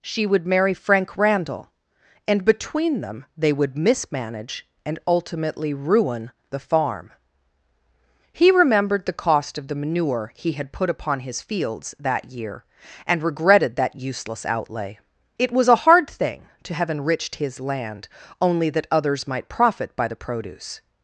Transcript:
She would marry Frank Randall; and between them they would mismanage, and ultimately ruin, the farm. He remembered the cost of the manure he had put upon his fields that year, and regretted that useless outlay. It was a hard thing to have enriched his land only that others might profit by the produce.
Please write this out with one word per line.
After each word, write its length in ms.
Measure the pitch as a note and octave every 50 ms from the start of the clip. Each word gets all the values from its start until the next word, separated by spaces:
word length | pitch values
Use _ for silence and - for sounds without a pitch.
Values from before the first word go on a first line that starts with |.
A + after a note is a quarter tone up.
She 240 | _ - - A#3 G#3+
would 220 | G3+ G3 F#3 D#3+
marry 260 | F3 F#3 F#3 F#3+ G3 F#3
Frank 420 | - _ - G3+ F#3+ F#3+ - -
Randall; 540 | F#3+ G#3 G#3+ G#3+ G3 E3 D3+ B2 E2+ - _ _ _ _ _ _ _ _ _ _ _ _
and 180 | - G#3 G3+ F#3
between 580 | G#3+ G#3+ G#3+ - - - D4+ E4 E4+ D4 G3+
them 240 | B2 G2+ G#2+ A2+ - _ _
they 160 | D#3+ D#3 D3+
would 240 | D3 C#3 C#3+ C3+ B2+
mismanage, 920 | D3 D#3+ G#3 C4 - - _ - C3+ A#2 A2 A#2 G#2+ A2 C#3 - - _ _ _ _ _
and 120 | D3+ D#3 - _
ultimately 680 | - F3 F3 F3 - F3+ D#3+ D#3 D#3 - - D#3 D3+ C#3+
ruin, 580 | C#3 C#3 D3+ G3 A#3 G3 C3+ A#2+ A#2 A2 A#2+ _ _ _ _
the 80 | - C#3
farm. 520 | - _ E3 D#3 D#3 C3 G#2+ F2 F2 - _ _ _ _ _ _ _ _ _ _ _ _ _ _ _ _ _ _ _ _ _ _ _ _
He 180 | _ - E4+ F#4
remembered 560 | F#4 F4+ F4 C#4 A3+ G3+ G3+ G3 G3+ G3 -
the 60 | -
cost 460 | E3+ - - F3 D#3 D3 C#3+ - -
of 100 | D#3 C3+
the 80 | C3+ D3
manure 560 | C#3+ C#3+ D3+ E3 F3 E3+ D3 B2+ A#2 G#2+ A2 _
he 180 | - - E3+ C#3+
had 180 | C#3+ C#3 C3+
put 180 | - - F#3+ F3
upon 300 | D#3+ - - D#3 C#3+ C3+
his 220 | B2 C3+ A#2+ -
fields 520 | - _ A3 G3 D3 A2+ A2 D#2+ - - - _
that 320 | C#3+ C3+ B2+ - - C3
year, 320 | B2+ A#2+ A2+ G#2+ F#2+ - _ _ _ _ - - - - -
and 160 | - E3+ E3
regretted 540 | D3+ E3 D3 D3 D#3+ F3+ G3+ G3 D#3 B2 A#2+
that 240 | C3+ B2+ A#2 - C3+
useless 460 | B2+ C3 B2+ - - A2 A2+ - -
outlay. 520 | - A2+ A2+ F2+ - A2 A2+ G2+ G2 G#2+ _ _ _ _ _ _ _ _
It 140 | - B3 B3
was 160 | A#3+ C4 A#3+
a 160 | A#3+ A#3+ - -
hard 260 | D#4+ E4 F4+ D4+ -
thing 340 | - _ F3 B2+ G2+ C2+ - _ _ _ _
to 100 | - E3
have 160 | D3+ F3 D#3+
enriched 460 | D#3 D3 C#3 D#3 E3 D#3 - - -
his 240 | - D3+ C3+ B2+ -
land 480 | C3 C#3 C#3 C3+ A#2+ G#2+ G#2+ G2+ - _ - - - - - _
only 280 | F#3 F3+ F3 E3+ E3 D#3
that 180 | C3+ D#3+ - _
others 360 | D#3 D#3 D3 D3 C#3+ C#3 -
might 200 | C#3+ C3 B2 -
profit 480 | _ - - A#3+ A#3 - - A#2 - _
by 120 | - A#2+
the 80 | A2+ A#2
produce. 680 | _ - - A#2+ A2+ G#2+ F#2+ E2 - - - - - _ _ _ _